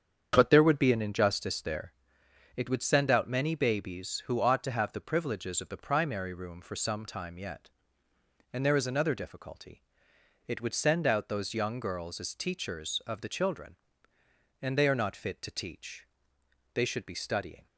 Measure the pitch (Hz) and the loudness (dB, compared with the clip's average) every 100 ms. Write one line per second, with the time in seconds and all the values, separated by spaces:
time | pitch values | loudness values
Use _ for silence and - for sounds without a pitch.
0 | _ _ _ - 123 151 160 147 131 113 | _ _ _ 6 10 10 8 6 4 4
1 | 107 104 104 - 98 - - 78 - _ | 0 2 2 2 -6 -6 -4 -6 -8 _
2 | _ _ _ _ _ - 120 127 - 143 | _ _ _ _ _ -6 -2 -2 2 2
3 | 139 120 104 127 151 160 123 104 92 90 | 4 4 4 -2 -2 0 2 2 -2 -10
4 | 90 - - 92 110 131 135 117 104 104 | -8 -10 -2 2 2 2 0 -2 -2 -4
5 | - 160 156 101 92 90 90 98 - 143 | -2 -2 -2 -6 -4 -4 -4 -10 -2 0
6 | 165 104 92 87 90 87 - 101 - 107 | 0 -4 -4 -6 -8 -10 -10 -6 -4 -4
7 | 110 101 87 87 95 78 _ _ _ _ | -6 -8 -10 -8 -10 -10 _ _ _ _
8 | _ _ _ _ _ 127 139 147 123 131 | _ _ _ _ _ -2 2 2 0 2
9 | 160 127 87 - - - - - _ _ | 2 0 -6 -10 -16 -14 -16 -20 _ _
10 | _ _ _ _ - 117 117 - 151 170 | _ _ _ _ -8 -4 -2 2 2 4
11 | 143 110 - 104 101 107 104 123 107 90 | 4 2 0 -4 -2 -2 -2 -2 -4 -4
12 | 85 - 90 - 180 180 - 82 80 - | -6 -8 -8 -6 -6 -4 -6 -6 -6 -6
13 | - 107 110 - 190 160 - - _ _ | -6 -6 -6 -2 -2 -2 -12 -16 _ _
14 | _ _ _ _ _ _ 131 135 143 131 | _ _ _ _ _ _ -2 2 4 4
15 | 101 - 104 - - - 92 - - - | 0 -2 -6 -6 -8 -8 -8 -10 -16 -16
16 | _ _ _ _ _ _ _ - 120 123 | _ _ _ _ _ _ _ -2 0 -2
17 | - 87 - 104 85 - _ | -6 -12 -2 -2 -2 -14 _